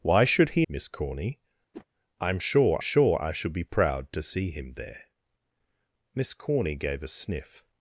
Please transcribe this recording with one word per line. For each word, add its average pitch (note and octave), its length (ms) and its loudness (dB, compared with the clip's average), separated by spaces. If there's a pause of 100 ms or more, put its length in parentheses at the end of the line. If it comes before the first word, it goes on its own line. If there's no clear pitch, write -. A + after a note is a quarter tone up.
"Why F#2+ 220 6
should D#3 260 4
he E3 160 2
Miss C#2 200 -8
Corny? D2 520 -6 (800)
I'm F#2 180 0
sure G#2 460 4
sure A2+ 440 4
I D#2 100 -2
should E2 200 -4
be F2 100 -4
proud C#2 480 0
to D#2+ 120 -4
see F#2+ 280 -4
him C2+ 220 -10
there." - 320 -14 (1120)
Miss C3 160 -4
Corny A2 420 -2
gave C#2+ 260 -4
a C#2 80 -8
sniff. - 540 -8 (180)